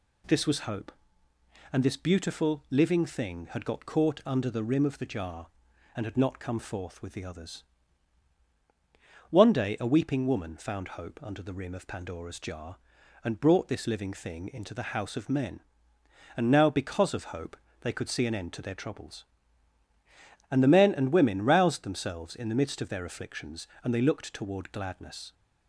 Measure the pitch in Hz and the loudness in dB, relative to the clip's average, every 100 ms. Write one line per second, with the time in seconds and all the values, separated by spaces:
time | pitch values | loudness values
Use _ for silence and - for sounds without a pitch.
0 | _ _ - 151 - 143 - 101 - _ | _ _ 0 2 2 -2 -2 -8 -10 _
1 | _ _ _ _ _ - - 139 131 139 | _ _ _ _ _ -20 -2 2 2 0
2 | 151 190 175 - 156 151 _ 131 165 175 | 2 2 2 0 0 0 _ 2 4 2
3 | 156 - 104 87 82 120 - - - 156 | 0 -4 -6 -8 -8 -8 -6 -8 -2 2
4 | 156 135 - 131 123 113 110 135 143 143 | 2 0 -2 -2 0 -4 -2 0 0 -2
5 | 127 113 92 85 85 _ _ _ _ - | -8 -6 -8 -10 -16 _ _ _ _ -6
6 | 110 120 131 - - 117 - 104 87 - | -4 0 0 -2 -6 -6 -6 -8 -8 -12
7 | 98 101 92 87 82 - _ _ _ _ | -12 -10 -12 -12 -16 -18 _ _ _ _
8 | _ _ _ _ _ _ _ _ _ _ | _ _ _ _ _ _ _ _ _ _
9 | _ - _ 165 233 170 101 107 120 156 | _ -20 _ 8 8 8 2 0 4 4
10 | 160 135 131 120 82 80 - 101 92 - | 4 -2 0 0 -2 -10 -6 -6 -6 -10
11 | 87 - 107 98 92 95 90 92 - 95 | -12 -12 -12 -10 -10 -8 -8 -10 -10 -10
12 | 90 87 85 - - 80 78 - _ _ | -8 -10 -10 -10 -10 -10 -12 -16 _ _
13 | _ - 120 107 147 180 - 123 - 107 | _ -8 -6 2 4 4 2 -4 -4 -4
14 | 98 98 101 82 95 127 101 107 - 113 | -6 -8 -10 -10 -10 -10 -10 -10 -6 -6
15 | 98 131 113 143 110 82 _ _ _ _ | -6 -8 -4 -4 -4 -10 _ _ _ _
16 | _ _ - - 117 147 156 143 135 - | _ _ -14 -2 4 6 6 4 -2 0
17 | 196 - - 82 80 - _ _ 123 - | 0 0 -6 -10 -10 -14 _ _ -6 -4
18 | 117 - 120 110 87 - 101 95 113 98 | -4 0 0 0 -4 -8 -10 -10 -10 -12
19 | 78 - _ _ _ _ _ _ _ _ | -16 -18 _ _ _ _ _ _ _ _
20 | _ - - - _ 131 131 175 202 165 | _ -20 -20 -20 _ 4 8 10 8 4
21 | 131 175 131 95 110 170 180 - 107 87 | 4 6 6 4 4 6 4 2 -8 -6
22 | 101 85 82 - 113 117 139 - 110 98 | -6 -8 -12 -8 -2 0 0 -2 -6 -6
23 | 87 - 90 - 78 80 - - 123 117 | -8 -10 -12 -12 -12 -14 -16 -8 -2 2
24 | 131 160 - - 101 98 92 107 95 90 | 2 2 -6 -10 -8 -8 -8 -8 -8 -8
25 | 82 - - _ _ _ | -14 -16 -18 _ _ _